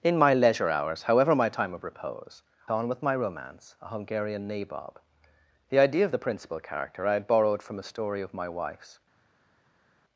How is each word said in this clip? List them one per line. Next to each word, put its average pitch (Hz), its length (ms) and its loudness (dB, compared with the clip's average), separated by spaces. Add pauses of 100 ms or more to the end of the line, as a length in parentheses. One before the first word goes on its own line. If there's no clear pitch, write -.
In 170 140 4
my 143 160 8
leisure 117 360 4
hours, 78 340 -2
however 135 320 4
my 123 120 2
time 98 280 -4
of 87 80 -12
repose - 580 -12 (300)
on 113 160 -2
with 123 160 -6
my 139 140 0
romance, 87 640 -8
"A - 60 -16
Hungarian 104 580 -6
Nabob"; 101 540 -10 (720)
the 135 100 6
idea 139 240 4
of 196 80 -2
the 123 140 -4
principal 90 360 -6
character 73 460 -8
I 104 80 2
had 104 120 -2
borrowed 107 360 4
from 104 160 -10
a 95 120 -12
story 104 300 -6
of 95 140 -10
my 90 160 -6
wife's. 85 500 -10 (1160)